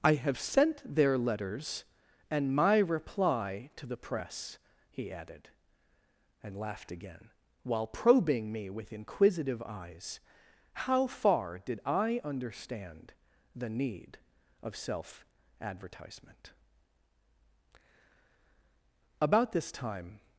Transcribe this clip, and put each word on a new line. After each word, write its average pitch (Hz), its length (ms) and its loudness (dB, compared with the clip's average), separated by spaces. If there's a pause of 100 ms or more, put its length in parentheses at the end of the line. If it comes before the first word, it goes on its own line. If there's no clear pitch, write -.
"I 156 120 6
have 131 240 -2
sent 311 440 2
their 139 340 4
letters 113 680 -2 (440)
and 139 260 0
my 185 220 6
reply 151 960 0
to - 100 -12
the 120 120 -6
press," - 600 -8 (320)
he 104 220 -6
added, 82 380 -12 (920)
and 98 160 -10
laughed 104 340 -8
again, 87 380 -12 (340)
while 113 240 0
probing 147 640 4
me 107 180 -6
with 104 240 -8
inquisitive 135 680 2
eyes: 87 580 -10 (540)
how 262 320 2
far 117 540 2
did 113 260 -4
I 214 380 0
understand 110 920 -8 (420)
the 120 140 -4
need 113 480 -4 (440)
of 104 120 -8
self - 520 -8 (360)
advertisement? - 920 -12 (2750)
About 214 320 4
this - 180 -2
time 101 520 -8 (160)